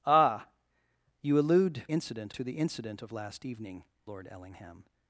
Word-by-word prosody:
"Ah! 155 +2 +6 0.7
you 145 0 +3
allude, 170 +3 +4
incident, 120 -10 -4
to 130 - -8
the 125 +4 -8
incident 120 -10 -4
of 115 - -14
last 105 +1 -10
evening!" 110 -7 -11 0.2
Lord 100 -3 -14
Ellingham. 90 -2 -18
115 Hz, 140 wpm, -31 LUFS, 100-150 Hz, 0.7 s, Ah